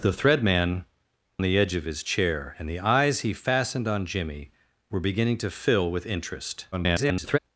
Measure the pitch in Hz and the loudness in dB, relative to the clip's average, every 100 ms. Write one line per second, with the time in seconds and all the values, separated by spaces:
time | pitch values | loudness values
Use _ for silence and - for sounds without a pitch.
0 | 104 90 139 147 107 90 87 90 - _ | 2 4 4 4 4 4 2 -2 -6 _
1 | _ _ _ - 92 95 101 90 78 78 | _ _ _ -2 2 4 4 0 -4 -8
2 | - - 90 78 69 - 78 85 101 127 | -4 0 0 0 -6 -10 -8 -2 2 4
3 | 143 135 117 92 - 131 123 127 110 104 | 2 0 -2 -2 0 0 0 -4 -2 -2
4 | 87 98 80 73 71 _ _ _ _ 98 | -2 -4 -4 -8 -14 _ _ _ _ -2
5 | 95 98 117 113 101 - - 110 87 87 | -2 0 0 0 -4 -2 2 2 2 -2
6 | 110 90 - 76 - - - 92 87 85 | -4 -6 -6 -10 -10 -12 -8 -2 0 2
7 | 139 90 - 143 _ | 2 -2 0 -2 _